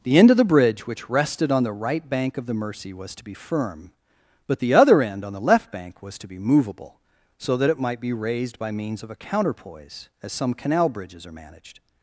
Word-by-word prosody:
The 130 Hz, +5 st, +3 dB
end 230 Hz, +7 st, +11 dB
of 255 Hz, -, +5 dB
the 255 Hz, -, +5 dB
bridge 125 Hz, -, +3 dB
which 115 Hz, 0 st, -10 dB
rested 150 Hz, +2 st, 0 dB
on 135 Hz, -1 st, +2 dB
the 115 Hz, -4 st, -2 dB
right 140 Hz, +9 st, -5 dB
bank 130 Hz, 0 st, -3 dB
of 130 Hz, -3 st, -8 dB
the 120 Hz, -, -4 dB
Mercy 105 Hz, -2 st, -8 dB
was 95 Hz, 0 st, -13 dB
to 105 Hz, -, -18 dB
be 100 Hz, -4 st, -14 dB
firm, 100 Hz, -, -6 dB, 0.6 s
but -, -, -1 dB
the -, -, -2 dB
other -, -, +8 dB
end 100 Hz, -2 st, -4 dB
on 100 Hz, -1 st, -10 dB
the 100 Hz, -, -12 dB
left 225 Hz, -, +3 dB
bank 90 Hz, +1 st, -14 dB
was 100 Hz, 0 st, -13 dB
to 105 Hz, -, -16 dB
be 95 Hz, -1 st, -16 dB
movable, 120 Hz, 0 st, 0 dB, 0.4 s
so 130 Hz, -, -2 dB
that 140 Hz, +3 st, +1 dB
it 160 Hz, -4 st, -1 dB
might 120 Hz, -2 st, -4 dB
be 125 Hz, +1 st, -5 dB
raised 115 Hz, +1 st, -5 dB
by 110 Hz, -1 st, -7 dB
means 105 Hz, 0 st, -8 dB
of 110 Hz, -, -14 dB
a 110 Hz, -, -14 dB
counterpoise, 145 Hz, -, -6 dB, 0.2 s
as -, -, -11 dB
some 125 Hz, -2 st, -3 dB
canal 160 Hz, +6 st, 0 dB
bridges 90 Hz, -, -12 dB
are 85 Hz, -, -17 dB
managed. 80 Hz, 0 st, -20 dB
115 Hz, 235 wpm, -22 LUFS, 100-140 Hz, 0.6 s, end